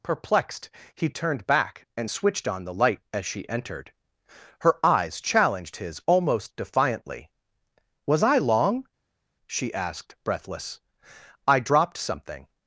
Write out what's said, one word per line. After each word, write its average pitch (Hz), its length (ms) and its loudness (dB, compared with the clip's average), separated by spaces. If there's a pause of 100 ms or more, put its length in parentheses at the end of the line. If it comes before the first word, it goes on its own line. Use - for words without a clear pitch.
Perplexed, - 680 -2 (240)
he 160 140 -2
turned 147 360 -4
back - 400 0 (100)
and 117 160 -6
switched - 380 -2
on 95 160 -4
the 90 100 -8
light 107 280 2 (120)
as 98 140 -6
she - 220 -8
entered. 120 440 -8 (680)
Her 170 200 4
eyes 101 400 2
challenged 113 540 0
his 85 320 -8
almost 165 480 2
defiantly. 107 760 -2 (760)
"Was 156 160 2
I 262 160 4
long?" 151 480 2 (600)
she - 260 -6
asked, 87 520 -8
breathless. - 560 -6 (680)
"I 139 140 4
dropped 147 360 2
something..." 76 520 -10 (180)